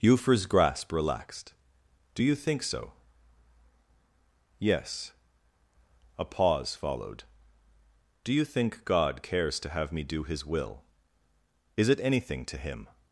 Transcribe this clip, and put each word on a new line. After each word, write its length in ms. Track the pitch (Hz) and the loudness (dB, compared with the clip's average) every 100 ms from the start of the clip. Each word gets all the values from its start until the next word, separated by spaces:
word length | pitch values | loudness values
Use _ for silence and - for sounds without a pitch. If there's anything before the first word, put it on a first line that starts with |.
Euphra's 440 | 104 123 - 120 - | 8 6 6 2 4
grasp 440 | 95 78 71 - | 6 6 2 -4
relaxed. 600 | 82 78 57 - - - _ _ _ _ _ _ | -2 -2 -4 -10 -18 -18 _ _ _ _ _ _
"Do 80 | - | 0
you 120 | 131 | 0
think 300 | 143 - 147 | 2 -2 -4
so?" 300 | - 64 - - _ _ _ _ _ _ _ _ _ _ _ _ _ _ _ _ | -4 -8 -10 -18 _ _ _ _ _ _ _ _ _ _ _ _ _ _ _ _
"Yes." 540 | 104 82 - - - _ _ _ _ _ _ _ _ _ - - | 2 2 -2 -12 -14 _ _ _ _ _ _ _ _ _ -20 -12
A 60 | 92 | -10
pause 500 | - 92 76 62 - | 2 2 2 -4 -8
followed. 480 | 73 64 50 53 - _ _ _ _ _ _ _ _ _ | -6 -6 -10 -14 -20 _ _ _ _ _ _ _ _ _
"Do 80 | - | -2
you 140 | 143 147 | 0 0
think 400 | 127 117 - - | 0 0 -2 2
God 380 | 90 73 65 | 2 2 -2
cares 360 | - 90 78 - | -4 -2 -2 -4
to 100 | 80 | -6
have 220 | 80 76 | -4 -4
me 120 | 78 | -6
do 180 | 71 78 | -4 -6
his 240 | 71 78 73 | -4 -8 -4
will? 380 | 80 60 50 _ _ _ _ _ _ _ _ _ - | -4 -4 -12 _ _ _ _ _ _ _ _ _ 0
Is 120 | 110 | 2
it 120 | 139 | 2
anything 440 | 131 131 - 65 62 | 2 0 -2 -8 -6
to 120 | 67 | -8
him?" 300 | 76 67 - _ _ | -8 -8 -14 _ _